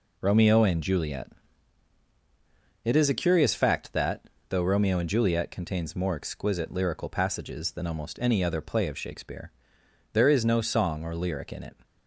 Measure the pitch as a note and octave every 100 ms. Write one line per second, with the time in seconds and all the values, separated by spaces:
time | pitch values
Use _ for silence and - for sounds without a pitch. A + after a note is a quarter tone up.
0 | _ _ F#2+ G#2+ A2 A2 G#2+ E2+ E2+ F#2
1 | D#2 C#2 - - _ _ _ _ _ _
2 | _ _ _ _ _ _ _ _ A#2+ C3+
3 | C#3+ C3+ E3+ F3+ C3 - B2 E2 - F2
4 | D2+ G2 - _ _ F#2 F2+ G2+ G2+ F2+
5 | E2+ G#2 G#2+ E2+ - - F2 F#2 E2 F2+
6 | F#2+ D#2 - - G#2 F2+ D#2+ F#2 F2+ D#2+
7 | E2 - F#2 - C#2 C#2 D#2+ - E2+ D#2+
8 | D2+ - B2 G#2+ F2+ D#2+ - A2+ E2+ C#2+
9 | - - - - D2+ _ _ _ _ _
10 | _ G#2+ C3+ C#3+ A#2 A#2 A2 A#2+ F2+ D#2
11 | E2 E2 F2+ D2 - D2+ C#2 - _ _